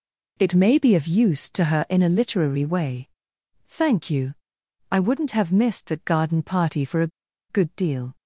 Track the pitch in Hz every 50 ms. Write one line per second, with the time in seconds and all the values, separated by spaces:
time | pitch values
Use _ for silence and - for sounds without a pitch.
0 | _ _ _ _ _ _ _ _ 196 180 - 180 190 214 269 311 - 254 208 165
1 | 143 160 160 214 240 208 147 - - - _ - 175 151 160 156 - _ 185 185
2 | 185 170 175 208 240 - - 196 160 143 139 139 143 151 175 185 160 135 127 123
3 | 131 _ _ _ _ _ _ _ _ _ _ _ _ _ - - 320 311 240 165
4 | - - 156 135 131 135 143 _ _ _ _ _ _ _ _ _ _ _ 185 190
5 | 185 208 269 - 311 269 - 220 196 165 180 202 240 240 190 - - - 160 151
6 | _ - 170 156 160 156 165 165 - - 185 185 170 160 - 147 139 - - 165
7 | 165 160 _ _ _ _ _ _ _ _ - 208 175 160 _ - 190 160 139 127
8 | 123 127 - _ _